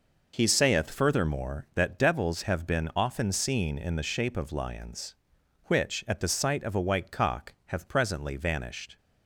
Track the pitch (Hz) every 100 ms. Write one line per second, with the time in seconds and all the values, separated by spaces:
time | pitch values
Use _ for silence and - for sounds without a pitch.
0 | _ _ _ - 113 - 143 90 - -
1 | 139 131 80 69 65 71 - - 90 -
2 | 139 170 85 85 - 90 85 82 80 95
3 | 120 - 107 92 - 131 82 71 87 80
4 | 73 - 120 92 71 76 62 57 58 60
5 | - _ _ _ _ _ _ 156 80 -
6 | - 101 90 - 139 143 - 95 92 95
7 | - - 101 60 - _ - 90 - 139
8 | 117 80 71 69 85 76 60 - - -
9 | _ _